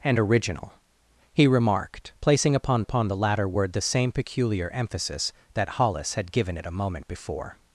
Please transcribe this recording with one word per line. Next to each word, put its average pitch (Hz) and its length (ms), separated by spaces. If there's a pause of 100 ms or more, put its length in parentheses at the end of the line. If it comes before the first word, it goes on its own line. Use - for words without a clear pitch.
"And 131 140
original," 107 560 (580)
he 151 140
remarked, 117 760
placing 147 340
upon 127 260
upon 110 280
the 98 100
latter 104 320
word 95 260
the 104 60
same 127 300
peculiar 110 600
emphasis - 640 (220)
that 98 240
Hollis 98 360
had 92 180
given 92 260
it 85 80
a 87 60
moment 90 340
before. - 520 (160)